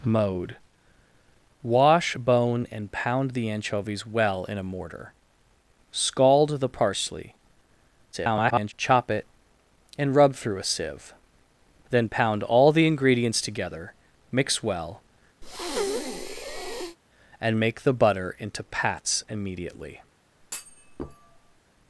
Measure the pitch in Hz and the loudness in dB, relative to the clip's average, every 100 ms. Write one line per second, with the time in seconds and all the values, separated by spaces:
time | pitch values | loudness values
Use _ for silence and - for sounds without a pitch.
0 | 117 110 101 92 85 - _ _ _ _ | 2 2 2 -2 -6 -10 _ _ _ _
1 | _ _ _ _ _ _ 120 120 143 170 | _ _ _ _ _ _ 0 4 6 6
2 | - 131 120 123 120 120 120 110 104 - | 2 -2 2 4 4 0 -4 -8 -10 -6
3 | 123 127 135 123 110 107 - 104 101 101 | -2 0 -2 -2 -4 -4 -4 -4 -4 -8
4 | 113 110 107 95 92 104 92 92 85 - | -4 0 2 0 -6 -6 -6 -8 -10 -12
5 | - _ _ _ _ _ _ _ _ - | -16 _ _ _ _ _ _ _ _ -4
6 | - - 131 139 151 147 127 - 107 95 | -4 4 6 6 4 2 -4 0 0 0
7 | - 82 - _ _ _ _ _ _ _ | -6 -8 -14 _ _ _ _ _ _ _
8 | _ - 101 107 117 117 104 - - 127 | _ -4 0 2 2 0 -2 -6 2 2
9 | - 107 - _ _ _ _ _ _ - | 2 -4 -4 _ _ _ _ _ _ -4
10 | 143 135 143 131 120 95 - - 80 71 | 2 6 6 4 -6 -4 -4 -4 -6 -8
11 | - - _ _ _ _ _ _ _ 123 | -18 -20 _ _ _ _ _ _ _ 0
12 | 113 - 113 104 - 117 147 156 160 151 | 2 0 0 0 4 6 6 6 2 4
13 | 131 123 120 - - 104 90 80 95 _ | 4 4 2 -2 -4 -6 -8 -8 -14 _
14 | _ _ _ 123 135 - 113 87 78 113 | _ _ _ -2 -2 -2 -2 -4 -6 -12
15 | _ _ _ _ - - 349 508 403 466 | _ _ _ _ -16 -10 -6 -4 -4 -4
16 | 262 - - - 554 - 381 - 339 - | -8 -10 -12 -12 -12 -10 -10 -10 -12 -14
17 | _ _ _ - 113 110 113 - - 123 | _ _ _ -4 -2 2 0 0 -2 4
18 | 110 95 92 - 110 - - - 117 92 | 4 4 -6 -8 -10 -10 -8 -4 -2 -4
19 | - - - 107 98 90 87 - 76 - | -4 -6 -6 -8 -6 -8 -10 -10 -16 -16
20 | _ _ _ _ _ - - - - - | _ _ _ _ _ -14 -14 -20 -20 -14
21 | - - - - _ _ _ _ | -14 -14 -20 -20 _ _ _ _